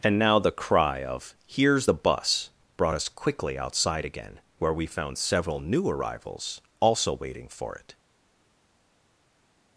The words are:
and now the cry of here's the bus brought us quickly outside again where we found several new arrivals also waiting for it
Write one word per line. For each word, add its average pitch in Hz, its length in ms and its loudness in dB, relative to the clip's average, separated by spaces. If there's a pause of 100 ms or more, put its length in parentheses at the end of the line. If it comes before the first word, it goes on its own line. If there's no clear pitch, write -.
and 104 140 4
now 107 220 6
the 92 120 4
cry 73 520 2
of 64 320 -8 (100)
here's 139 400 4
the 98 100 4
bus - 580 0 (260)
brought 80 180 2
us 76 160 -4
quickly 76 480 -4
outside 71 480 -2
again 58 360 -12 (180)
where 80 140 2
we 80 120 0
found 73 320 -6
several 82 420 0
new 123 300 -2
arrivals 58 720 -6 (200)
also 110 360 2
waiting 67 320 -10
for 53 260 -8
it - 200 -20 (1800)